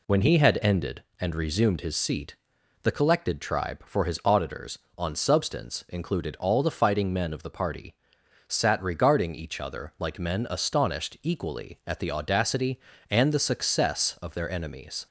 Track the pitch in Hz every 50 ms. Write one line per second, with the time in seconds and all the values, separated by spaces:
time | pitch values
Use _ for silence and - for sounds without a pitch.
0 | _ - 101 98 95 143 170 160 147 120 92 - - 107 101 90 73 65 64 -
1 | _ _ _ _ 92 87 78 82 80 80 80 98 117 110 90 78 - 80 78 -
2 | - - 139 76 73 - - _ _ _ _ _ _ _ _ _ _ 110 - -
3 | 147 156 170 170 - 90 82 71 - - - 71 - - - - - - - 104
4 | 90 92 82 - - 101 104 101 85 73 - - - - - - _ _ _ -
5 | 87 80 76 - - - 139 165 - - - 62 55 60 - - - - - 87
6 | 82 - 101 87 78 78 73 - - 95 107 127 147 160 - - 120 104 101 104
7 | 101 95 92 92 87 82 78 76 - 80 - - 95 87 - - - - _ _
8 | _ _ _ _ _ _ _ _ _ _ - - - 107 107 - 95 92 85 -
9 | 120 139 151 127 92 85 80 - 82 80 - - 71 69 - 58 - - _ _
10 | 87 80 - - 87 85 90 101 120 - 90 - - - - 147 139 98 73 73
11 | - - - - - 165 175 - - 82 71 58 52 - - _ _ - 80 -
12 | - 80 71 76 76 - 95 104 117 - - 123 127 131 131 _ _ - - -
13 | _ _ 104 110 131 151 147 143 - - 123 - - - - - 143 80 76 -
14 | - - - - - 85 - 87 85 - 90 87 80 76 67 67 65 78 - -
15 | - _